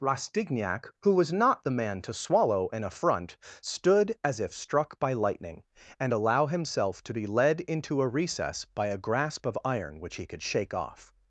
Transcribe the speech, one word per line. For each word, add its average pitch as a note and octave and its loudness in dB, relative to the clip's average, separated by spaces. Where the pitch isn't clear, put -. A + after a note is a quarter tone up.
Rastignac, C3+ -2
who G3+ 6
was F3 4
not A3+ 2
the D3 -2
man A2 -2
to A2 -8
swallow A2+ 2
an A2 -4
affront, G2+ 0
stood G#3 2
as C3 0
if G2 -2
struck - -2
by C3+ 0
lightning, G2+ -2
and C3 0
allow A#2 4
himself C#3 -2
to A#2 -8
be G#2+ -4
led C#3 4
into D#3 -2
a C3 2
recess B2 -4
by G#2 -2
a G2+ -2
grasp B2 -2
of A#2+ -2
iron F2+ -4
which F2 -10
he F#2 -8
could E2 -14
shake - -2
off. - -8